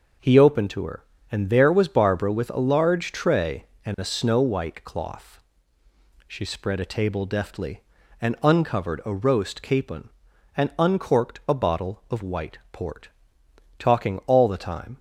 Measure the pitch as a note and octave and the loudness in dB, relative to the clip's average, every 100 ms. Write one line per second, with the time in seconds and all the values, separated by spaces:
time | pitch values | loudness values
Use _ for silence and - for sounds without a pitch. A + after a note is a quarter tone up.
0 | _ _ - B2+ C#3+ C#3+ G2+ - E2+ - | _ _ 6 8 8 4 -4 -6 -8 -10
1 | _ _ _ G#2+ F#2+ A#2+ C#3+ F#3 F#3+ B2 | _ _ _ -4 2 4 6 4 2 4
2 | G2+ F#2 G2+ G#2+ A#2+ - C3 C#3+ E3 F3+ | 2 2 -2 -2 -4 -4 0 2 2 -2
3 | - - F3+ B2 E2 C#2 - _ - G2+ | -4 -4 0 0 0 -6 -12 _ -10 -8
4 | F#2 - A#2+ A#2 C3+ F#2+ E2 - - E2+ | -6 -2 0 2 2 -2 -6 -10 -12 -10
5 | E2 - - - _ _ _ _ _ _ | -10 -12 -20 -20 _ _ _ _ _ _
6 | _ _ _ - G2+ - G2+ G2 F2+ - | _ _ _ -10 -10 -6 -4 -4 -4 -2
7 | G#2+ G2+ F#2+ G#2 G2+ - D#2+ A#2 _ _ | -2 -2 -4 -4 -4 -8 -10 -10 _ _
8 | _ - A2+ - D3 E3+ D#3 G#2 F2 D#2 | _ -6 -6 0 2 2 2 -4 -4 -6
9 | A2 G2 B2+ B2 F#2 - - C3+ - E2 | -6 -2 0 0 -2 -10 -2 -2 -2 -12
10 | - _ _ _ _ - C#3 - E3+ F#3+ | -14 _ _ _ _ -4 -4 0 0 0
11 | - B2+ A#2+ - - C#3 G2 E2 F#2 G#2+ | 2 0 0 -8 -4 0 0 -2 -6 -10
12 | _ A#2 F#2+ F2+ D#2 - _ - F2 - | _ -8 -6 -6 -8 -14 _ -10 -10 -10
13 | - _ _ _ _ _ _ _ - A#2+ | -20 _ _ _ _ _ _ _ 0 2
14 | A2 F#2+ - C3 A#2 F#2 - E2+ - C3 | 0 -6 2 4 4 0 -8 -10 -12 -18